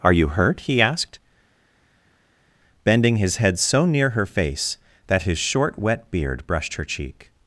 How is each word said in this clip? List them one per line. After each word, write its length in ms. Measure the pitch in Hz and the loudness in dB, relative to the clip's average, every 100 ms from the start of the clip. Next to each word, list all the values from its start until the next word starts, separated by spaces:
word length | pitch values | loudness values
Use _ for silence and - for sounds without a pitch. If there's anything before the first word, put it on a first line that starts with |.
"Are 100 | 90 | 6
you 160 | 87 76 | 4 2
hurt?" 320 | 78 92 180 | 2 0 0
he 200 | - 127 | -2 0
asked, 380 | 113 165 - - _ _ _ _ _ _ _ _ _ _ _ _ _ _ _ _ | 2 0 -8 -12 _ _ _ _ _ _ _ _ _ _ _ _ _ _ _ _
bending 320 | 107 113 117 113 | 2 4 4 2
his 220 | 95 - | 0 2
head 200 | 101 90 | 0 0
so 280 | - 131 175 | 0 2 2
near 240 | 143 135 | 2 0
her 160 | 113 98 | -2 -2
face 520 | - 78 69 - - _ _ - | -2 -2 -4 -8 -10 _ _ -2
that 160 | 95 | -2
his 140 | - 82 | 0 -4
short 400 | - 135 147 - | -2 -2 -2 -2
wet 320 | 104 117 _ | -2 -2 _
beard 360 | 92 69 64 - | -4 -4 -6 -4
brushed 280 | 82 - | -4 -4
her 100 | - | -10
cheek. 460 | 76 - 69 - - _ | -8 -8 -10 -12 -20 _